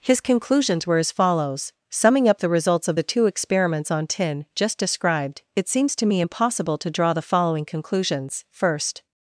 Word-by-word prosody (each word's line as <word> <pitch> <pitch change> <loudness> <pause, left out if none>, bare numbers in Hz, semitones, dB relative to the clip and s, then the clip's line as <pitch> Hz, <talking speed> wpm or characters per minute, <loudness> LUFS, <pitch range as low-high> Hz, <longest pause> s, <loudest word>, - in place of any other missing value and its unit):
His 255 -1 +4
conclusions 250 - +1
were 170 -1 +3
as 165 0 +1
follows: 155 -8 0 0.2
"Summing 235 +3 +5
up 205 -1 +4
the 180 - -1
results 170 0 +1
of 170 - 0
the 165 0 0
two 235 +5 +1
experiments 180 -6 0
on 155 -1 -1
tin 155 -4 -3
just 210 +2 0
described, 165 -7 -1
it 195 -3 -1
seems 275 +5 +1
to 230 - -1
me 200 -4 +2
impossible 175 -2 -1
to 170 - -5
draw 165 +1 +1
the 165 -1 -3
following 165 -3 0
conclusions: 155 -3 -4
"First. 165 -6 -2
175 Hz, 180 wpm, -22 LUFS, 160-205 Hz, 0.2 s, Summing